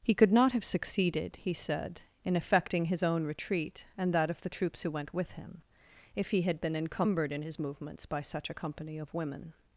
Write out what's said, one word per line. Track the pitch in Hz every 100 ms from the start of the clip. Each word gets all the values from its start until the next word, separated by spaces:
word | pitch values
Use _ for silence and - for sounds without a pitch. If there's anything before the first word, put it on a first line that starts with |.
He | -
could | 208 208
not | 226 254
have | 247
succeeded, | - 180 - - 175 156 170 -
he | 190
said, | 170 - 147 180 170 - _
in | 185 180
effecting | - 185 - 175 165
his | 180
own | 170 165
retreat | 151 151 - 185 156 - - -
and | 185
that | 170 160
of | 170
the | -
troops | - 175 -
who | 170
went | 151 143
with | 175 175
him | - - 170 - _ - - - -
if | 196
he | 196
had | 180 160
been | 160 156
encumbered | 160 - 190 170 147
in | 143
his | 160 156
movements | 147 143 143 - -
by | 147
such | 143 151 -
a |
company | - 156 - 156 156
of | 151
women. | 170 156 - 165 - _